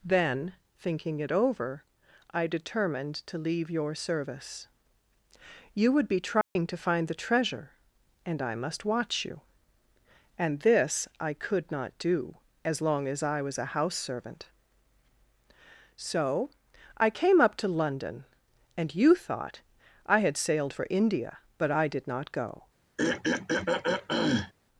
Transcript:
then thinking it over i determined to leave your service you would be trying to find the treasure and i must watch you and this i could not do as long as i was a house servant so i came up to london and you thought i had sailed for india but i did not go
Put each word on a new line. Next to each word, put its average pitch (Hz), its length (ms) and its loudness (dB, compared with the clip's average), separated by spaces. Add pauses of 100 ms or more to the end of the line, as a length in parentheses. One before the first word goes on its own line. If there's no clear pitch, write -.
then 170 520 0 (220)
thinking 156 420 -4
it 147 120 -2
over 165 520 0 (460)
i 170 160 0
determined 160 720 -2 (100)
to 180 120 -8
leave 165 320 -2
your 156 240 -2
service 139 720 -6 (1040)
you 226 180 4
would 269 160 2
be 185 120 2
trying 185 480 0
to - 80 -6
find 170 320 0
the 160 60 -4
treasure - 580 0 (520)
and 160 160 -4
i 123 140 -2
must 127 300 -6
watch 220 400 -2
you - 180 -10 (920)
and 151 240 0
this 190 480 4 (100)
i 156 160 -4
could - 360 -2
not 135 280 -6
do 170 400 -2 (260)
as 160 160 -2
long 147 280 0
as 143 140 -4
i 147 200 -2
was 139 160 -6
a 127 140 -6
house 160 240 -2
servant - 540 -8 (1500)
so 160 540 -2 (460)
i 220 140 4
came 349 300 6
up - 160 6
to 208 120 -2
london 135 560 -2 (520)
and 160 180 -4
you 285 220 8
thought - 460 -8 (440)
i 214 140 4
had 160 160 2
sailed 151 380 0
for - 180 -4
india 185 480 0 (200)
but 151 120 2
i 156 160 2
did 139 220 -4
not 131 240 -6
go - 320 -6 (2250)